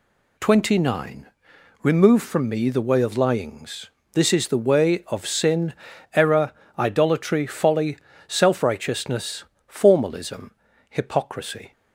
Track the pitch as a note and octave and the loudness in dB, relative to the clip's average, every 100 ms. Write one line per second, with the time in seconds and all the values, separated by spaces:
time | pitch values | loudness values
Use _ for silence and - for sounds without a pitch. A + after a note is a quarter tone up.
0 | _ _ _ _ - G#3+ G#3 G3+ D3 F#2+ | _ _ _ _ 2 2 4 0 2 -2
1 | C2+ C#2 - _ _ - _ _ C#3+ E3 | -6 -14 -20 _ _ -20 _ _ 0 4
2 | G3 A#3 - E3 A#2+ A2 B2 B2+ A#2 C3 | 6 4 2 -4 -2 -2 -2 -2 0 0
3 | A#2 A2 B2+ A#2 D#2+ A2+ - - - _ | 0 0 0 0 -4 -14 -16 -16 -18 _
4 | _ D#3+ D#3+ E3+ - C3 A#2 C#3+ D#3+ E3+ | _ -2 2 0 0 -2 2 2 2 0
5 | - G#2 - - D#3+ E3 E3 - - - | -4 -8 -6 -2 0 0 -4 -8 -20 -20
6 | - - D#3 D#3 C#3+ _ _ - A#2+ G#2+ | -4 0 2 2 0 _ _ -4 -2 0
7 | D#3+ D#3+ - D#3 C#3+ - D#3+ D#3 D#3 C#3+ | 0 0 -2 -4 -4 0 2 2 -2 -6
8 | _ - - - F#3 - C3 G#2+ - B2 | _ -20 -10 2 2 4 -2 -2 -4 -6
9 | - A#2+ - - - _ _ - G3+ F3+ | -4 -6 -6 -14 -18 _ _ 4 6 6
10 | G2 F2 F2 - - _ _ _ _ - | 0 -8 -12 -14 -16 _ _ _ _ -8
11 | - C#3+ - - - G2 - _ _ | -2 -4 -4 -12 -12 -14 -18 _ _